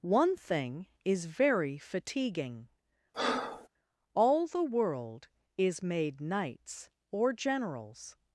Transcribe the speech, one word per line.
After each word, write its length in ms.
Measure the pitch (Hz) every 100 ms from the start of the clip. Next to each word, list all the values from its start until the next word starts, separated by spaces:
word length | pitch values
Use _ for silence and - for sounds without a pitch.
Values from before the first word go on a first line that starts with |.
One 340 | 175 214 339
thing 520 | 381 - 160 127 143 190 _
is 200 | 190 190
very 520 | 165 160 277 220 143 143
fatiguing, 920 | - 185 - 269 254 170 131 117 117 _ _ _ _ - - - - - - _ _ _ _ -
all 320 | 233 302 339
the 160 | 349
world 640 | 320 233 214 131 117 113 - _ _ -
is 240 | 185 170
made 400 | 180 170 156 139
knights 720 | 151 196 156 - - - - _ _
or 220 | 202 247
generals. 840 | 240 269 269 220 131 107 113 - - _